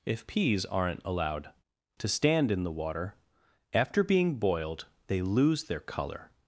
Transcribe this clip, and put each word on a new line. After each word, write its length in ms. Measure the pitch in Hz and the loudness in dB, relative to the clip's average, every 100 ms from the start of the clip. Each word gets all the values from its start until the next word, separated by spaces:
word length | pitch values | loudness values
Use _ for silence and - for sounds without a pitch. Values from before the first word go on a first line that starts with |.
If 240 | - 117 - | -4 -6 -4
peas 380 | 214 165 101 | 0 2 2
aren't 360 | 95 95 90 - | 0 0 0 -2
allowed 440 | - 90 76 76 - _ _ _ _ _ | -4 -2 -2 -4 -10 _ _ _ _ _
to 80 | 107 | -4
stand 440 | - 147 160 131 | 2 2 4 2
in 120 | 95 | 0
the 80 | 87 | -2
water, 440 | 80 78 82 92 - _ _ _ _ _ | -4 -4 -4 -8 -10 _ _ _ _ _
after 300 | 113 127 - | 0 2 0
being 340 | 196 185 180 131 | 2 4 2 2
boiled, 500 | 101 85 80 80 - _ - | 0 0 -4 -8 -12 _ -4
they 120 | 95 | -2
lose 440 | 92 110 147 156 | 2 4 4 2
their 160 | - 78 | -4 -8
color. 500 | - - 73 80 - _ | -6 -6 -6 -8 -16 _